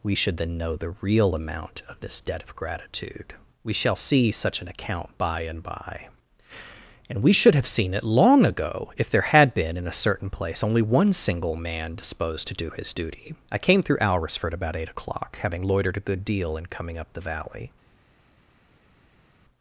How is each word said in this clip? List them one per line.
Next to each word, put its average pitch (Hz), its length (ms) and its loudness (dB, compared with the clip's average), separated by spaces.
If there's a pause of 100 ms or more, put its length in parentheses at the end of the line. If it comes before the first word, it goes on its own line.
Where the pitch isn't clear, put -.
We 101 120 0
should 90 220 0
then 82 200 -4
know 82 180 -4
the 85 260 -8
real 101 340 2
amount 80 520 -10
of - 120 -18
this - 220 -2
debt 82 200 -8
of - 140 -18
gratitude. - 800 -10 (280)
We 110 100 -4
shall 104 220 0
see 123 360 4
such - 300 0
an 87 60 -12
account - 520 -8
by 82 220 -2
and 80 200 -8
by; - 460 -12 (1000)
and - 140 -4
we 143 100 6
should 208 220 8
have 143 140 4
seen 95 260 6
it 98 100 -2
long 185 400 6
ago 87 540 -2
if - 140 -2
there 101 180 2
had 147 240 6
been, 82 240 -2
in 87 80 -6
a 87 80 -2
certain 98 380 2
place, - 320 -2
only 113 180 2
one 135 320 4
single 85 420 2
man 82 380 -6
disposed - 560 -2
to - 80 -4
do 80 160 -6
his - 220 -2
duty. - 460 -6 (180)
I 107 60 -4
came 185 240 4
through - 160 0
Alresford 85 540 0
about 82 220 -6
eight 80 140 -8
o'clock, - 540 -10
having 87 200 -4
loitered 95 320 0
a 98 120 -6
good 95 180 -4
deal 90 320 -2
in 82 80 -8
coming 82 320 -10
up 80 160 -12
the - 80 -10
valley. 80 500 -10 (1900)